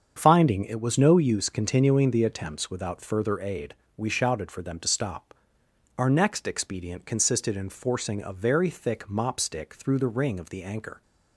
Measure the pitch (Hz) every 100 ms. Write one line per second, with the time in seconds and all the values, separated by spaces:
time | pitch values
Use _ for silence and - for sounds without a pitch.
0 | _ - 156 170 156 95 98 110 117 120
1 | 139 175 135 104 - - 107 131 139 135
2 | 135 120 113 - 82 76 - 92 92 87
3 | - 107 107 98 98 92 73 - _ -
4 | 110 - 123 120 90 - 87 82 - -
5 | 104 82 _ - _ _ _ _ _ -
6 | 127 143 202 - 104 - - 95 87 90
7 | - 110 - 120 - 98 95 - 127 123
8 | - 104 - 95 117 147 180 - 123 110
9 | - 101 123 - - 78 76 - - 135
10 | 131 110 143 92 80 92 90 107 - -
11 | _ _ _